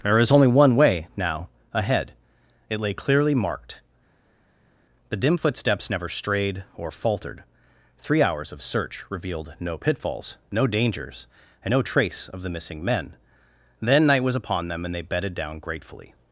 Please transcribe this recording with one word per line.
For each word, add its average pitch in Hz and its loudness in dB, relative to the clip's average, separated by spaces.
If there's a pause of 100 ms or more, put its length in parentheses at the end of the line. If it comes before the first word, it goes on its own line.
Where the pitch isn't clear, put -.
There 104 4
is 117 6
only 143 8
one 127 6
way 107 4
now 85 -4 (240)
ahead. 98 0 (560)
It 107 -4
lay 104 -2
clearly 143 2
marked. 90 -4 (1300)
The 110 -2
dim 143 2
footsteps - 0
never 87 -2
strayed 101 -2 (120)
or 82 -6
faltered. - -4 (560)
Three 151 0
hours 78 -2
of - -12
search - -4
revealed 85 -6
no 85 -4
pitfalls, - -4 (120)
no 113 2
dangers, 104 -2 (360)
and 98 -2
no 127 2
trace - 0
of 92 -10
the 92 -6
missing 82 -8
men. 92 -4 (640)
Then 139 4
night 139 4
was 127 0
upon 90 -2
them 85 -4
and 87 -4
they 85 -6
bedded 90 -4
down 78 -6
gratefully. 76 -12 (180)